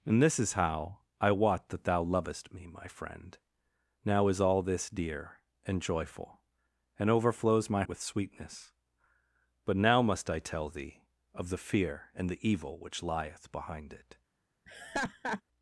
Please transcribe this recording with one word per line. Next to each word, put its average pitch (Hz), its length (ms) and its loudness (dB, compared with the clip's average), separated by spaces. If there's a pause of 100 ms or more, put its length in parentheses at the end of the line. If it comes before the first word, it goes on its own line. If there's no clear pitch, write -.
And 110 160 4
this 156 180 4
is 110 140 0
how 82 480 -2 (180)
I 101 120 4
wot 101 380 2
that - 140 -8
thou 87 180 2
lovest 85 520 -2
me, 92 140 -16
my 85 200 -16
friend. 82 500 -14 (680)
Now 101 240 4
is 95 140 2
all 95 200 6
this 90 280 -2
dear 78 540 -6 (200)
and 95 180 -2
joyful, - 600 -6 (560)
and 104 120 2
overflows 113 600 4
my 98 180 2
with 90 140 -10
sweetness. - 720 -8 (920)
But 95 120 2
now 117 260 6
must 101 260 0
I 82 100 -2
tell 78 300 -6
thee 76 360 -12 (280)
of 90 160 -8
the 90 80 -4
fear 85 580 -2
and 92 140 -4
the 90 180 -4
evil 82 320 -2
which 82 220 -10
lieth 80 500 -6
behind 76 420 -10
it." - 240 -20 (1400)